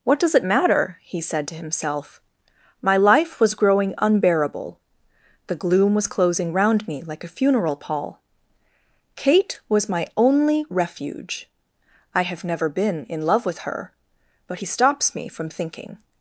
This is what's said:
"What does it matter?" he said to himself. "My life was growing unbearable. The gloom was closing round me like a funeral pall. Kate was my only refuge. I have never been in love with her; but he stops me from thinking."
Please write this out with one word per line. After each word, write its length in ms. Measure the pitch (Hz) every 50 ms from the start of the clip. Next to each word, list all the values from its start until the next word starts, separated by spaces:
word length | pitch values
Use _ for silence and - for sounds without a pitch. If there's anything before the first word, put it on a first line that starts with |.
| _
"What 160 | 240 285 285
does 140 | 349 320 330
it 80 | 262 190
matter?" 540 | 185 196 254 359 302 196 147 151 185 175 _
he 180 | _ _ - 170
said 260 | 160 - - 151 147 -
to 60 | 165
himself. 680 | 160 170 156 160 - - 151 147 147 139 - - _ _ _ _ _ _ _ _ _ _ _ _ _
"My 140 | - 190 190
life 440 | 196 196 208 220 294 339 - - -
was 140 | 220 214 -
growing 400 | - 214 202 196 196 196 190 - -
unbearable. 840 | 214 214 214 202 190 180 170 160 147 143 - 90 - 85 - _ _ _ _ _ _ _ _ _ _ _ _ _ _ -
The 80 | 175
gloom 380 | 151 - 175 180 190 196 202 208
was 140 | 214 202 -
closing 440 | - - 180 175 170 175 175 170
round 360 | 160 190 202 202 226 208 214 -
me 140 | 151 135
like 220 | - 160 156 - -
a 40 | 170
funeral 480 | _ - 262 277 269 240 180 160 143
pall. 460 | - - - 156 147 127 - 87 _ _ _ _ _ _ _ _ _ _ _ _ _ _ _ _ _ _ _ _
Kate 440 | - - 269 311 370 381 - - - _ _
was 220 | 214 208 208 -
my 180 | 185 170 160 - _
only 480 | - 233 262 277 285 294 302 302 302 302 _
refuge. 800 | - 180 170 175 - - 143 143 - - - - - - - _ _ _ _ _ _ _ _ _ _ _ _ _ _
I 80 | 180
have 220 | 180 175 175 165 -
never 240 | 170 170 156 165 156
been 360 | 147 180 202 220 175 156 120 -
in 180 | 170 156 156
love 180 | 160 190 240 240
with 160 | 196 165 -
her; 320 | - - - - 185 - _ _ _ _ _ _ _ _ _ _ _ _
but 120 | 180
he 80 | 180 196
stops 500 | - - - 240 277 285 - - - -
me 140 | - - 160
from 200 | - - 160 160
thinking." 500 | - - 170 160 - - - - - - _ _ _ _